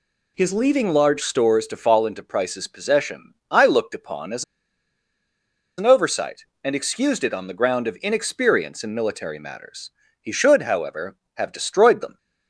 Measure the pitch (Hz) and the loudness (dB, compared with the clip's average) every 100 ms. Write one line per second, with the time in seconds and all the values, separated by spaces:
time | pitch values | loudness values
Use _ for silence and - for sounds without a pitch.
0 | _ _ _ - 185 196 269 285 214 147 | _ _ _ -2 -2 2 0 2 2 4
1 | 147 147 - - 113 110 110 107 117 110 | 4 2 -2 2 4 4 0 -4 2 4
2 | 110 98 92 107 92 95 - - 92 143 | 2 -6 -6 -4 -4 -8 -14 -12 0 0
3 | - 78 - _ _ 196 269 127 - 110 | 0 -12 -18 _ _ 2 4 4 0 -16
4 | - 73 82 120 - _ _ _ _ _ | -12 -12 -8 -10 -12 _ _ _ _ _
5 | _ _ _ _ _ _ _ - 220 254 | _ _ _ _ _ _ _ -2 4 6
6 | 165 - 73 - _ _ 139 139 - - | 4 -2 -6 -10 _ _ -6 -4 -6 -2
7 | 285 262 120 98 92 90 123 123 113 95 | -2 0 -2 -4 -10 -2 0 0 -4 -6
8 | 202 220 - - 254 123 76 73 110 113 | -6 -4 -6 -2 2 2 -2 -10 -10 -4
9 | 110 - 85 76 73 62 - - - _ | -6 -6 -10 -10 -14 -16 -18 -20 -20 _
10 | _ _ 113 104 277 277 120 95 73 78 | _ _ -10 0 4 4 2 -2 -4 -8
11 | 92 _ _ - 98 - - 180 233 214 | -12 _ _ -8 -8 -6 -6 4 4 4
12 | - _ _ _ | -6 _ _ _